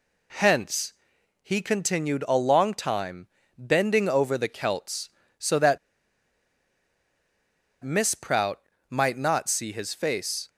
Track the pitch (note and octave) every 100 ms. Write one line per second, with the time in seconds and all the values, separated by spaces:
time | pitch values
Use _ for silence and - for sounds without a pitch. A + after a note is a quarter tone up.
0 | _ _ _ - G3+ D3 G2+ - - _
1 | _ _ _ _ _ G3+ - G#3 - F3
2 | D3+ C#3 - C3 B2+ D3 G#3 G#3 C3+ G#2
3 | F#2+ F2+ F#2 _ _ - B2+ D#3 G#3+ G#3+
4 | G3 C#3 C3 C3+ A#2 - A2+ F#2+ - -
5 | - _ _ _ - D3+ D3 C3+ _ _
6 | _ _ _ _ _ _ _ _ _ _
7 | _ _ _ _ _ _ _ _ C3 F3
8 | A3 - - A#2+ G2+ - _ _ _ B2+
9 | C3+ B2 D3 D3 - - A2 G#2+ G2+ -
10 | D#3+ A2 - - -